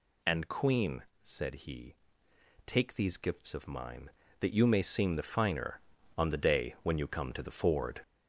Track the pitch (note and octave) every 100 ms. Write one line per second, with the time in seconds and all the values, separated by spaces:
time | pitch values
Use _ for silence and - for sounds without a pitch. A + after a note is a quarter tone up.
0 | _ _ - E2 D#2 - C#3 B2 F#2 C2
1 | - _ - - C2+ - - B1 A#1+ -
2 | _ _ _ _ _ - - B2 B2 -
3 | G2 - F2+ - - D2 - C2+ B1 B1
4 | C2+ _ _ _ G2 G#2 A#2+ G#2 F2+ -
5 | G2 D#2 - - G#2+ D2+ - - - _
6 | - - D#2+ D2+ D#2+ C#2+ A#1+ - E2+ D#2+
7 | C#2+ - C2 C2 C2+ - F2+ D2+ A#1+ -
8 | - _